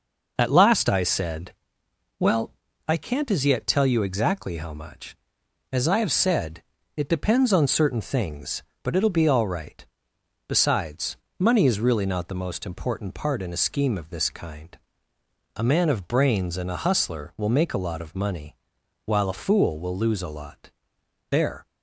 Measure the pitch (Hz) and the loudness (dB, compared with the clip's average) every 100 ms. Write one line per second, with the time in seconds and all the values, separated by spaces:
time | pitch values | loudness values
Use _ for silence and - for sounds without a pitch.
0 | _ _ _ - 123 143 208 220 - 98 | _ _ _ -2 2 6 6 4 2 0
1 | 92 - 85 80 90 - _ _ _ _ | 0 -2 -4 -4 -10 -16 _ _ _ _
2 | _ _ 190 226 226 _ _ _ - 165 | _ _ 0 0 -4 _ _ _ -4 -4
3 | - 269 285 175 139 123 - 143 139 117 | -2 -4 0 0 2 0 0 2 4 2
4 | 98 92 127 196 98 85 80 76 78 - | 0 0 0 0 -4 -6 -6 -8 -12 -14
5 | - - _ _ _ _ _ 131 131 208 | -18 -20 _ _ _ _ _ -2 0 0
6 | 202 - 185 151 80 80 _ _ _ - | 0 0 2 0 -2 -10 _ _ _ -6
7 | 143 156 - 247 254 190 143 - 151 120 | -2 0 2 4 4 4 4 4 2 2
8 | - 131 90 73 76 - _ _ - 170 | 0 0 0 -4 -8 -10 _ _ -2 0
9 | 214 165 156 127 104 85 78 - - _ | 2 2 4 4 2 -2 -6 -16 -20 _
10 | _ _ _ _ - 120 - 120 80 80 | _ _ _ _ -4 0 2 0 -2 -8
11 | - - _ _ 196 247 143 104 120 113 | -10 -10 _ _ 2 4 4 4 2 2
12 | 98 92 - 92 92 - 98 90 127 107 | 0 -2 -2 -4 -4 -6 -8 -6 -6 -4
13 | 98 - 151 127 90 87 - 143 139 95 | -6 -4 -4 -2 -4 -4 -2 0 0 0
14 | 80 82 - - 85 76 80 - _ _ | -4 -6 -6 -6 -12 -12 -14 -20 _ _
15 | _ _ _ _ _ - 117 156 170 113 | _ _ _ _ _ -2 2 2 2 0
16 | 87 123 139 104 90 87 90 87 175 190 | 0 2 4 2 0 -4 -4 -2 0 0
17 | - 80 73 - 104 131 170 101 90 80 | -2 -6 -10 -4 0 2 0 -2 -2 -4
18 | 82 92 101 87 73 _ _ _ _ _ | -6 -2 -2 -2 -10 _ _ _ _ _
19 | - 104 98 - - 214 113 78 87 92 | -2 0 0 -2 0 2 2 0 -4 0
20 | 113 101 82 76 73 - - _ _ _ | 0 0 -4 -8 -12 -16 -20 _ _ _
21 | _ _ _ 143 143 - - _ | _ _ _ -2 0 -4 -18 _